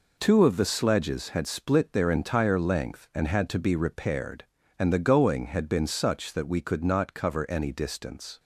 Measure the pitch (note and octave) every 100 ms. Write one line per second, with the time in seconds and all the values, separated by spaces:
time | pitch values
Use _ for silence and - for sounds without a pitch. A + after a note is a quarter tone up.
0 | _ _ - A3 D#3+ F2+ G2 - A2+ G#2+
1 | D2+ C2 - F2 D2+ - - D3 D3 G#2
2 | F2 D#2 - A#2+ A2 F#2 E2+ F2+ A#1+ -
3 | - - D#2 G#2 F#2 F#2+ F#2 E2+ D#2+ -
4 | - C#2 B1+ - - _ _ - F#2 F2+
5 | E2+ C#3 B2 C2+ B1 E2 D#2 F2 D#2 -
6 | A#2+ D2+ - - D2 F2 - E2 F2 F#2+
7 | F#2+ - F2+ D#2 D2+ E2 D2 C#2+ C#2+ -
8 | - B1 - -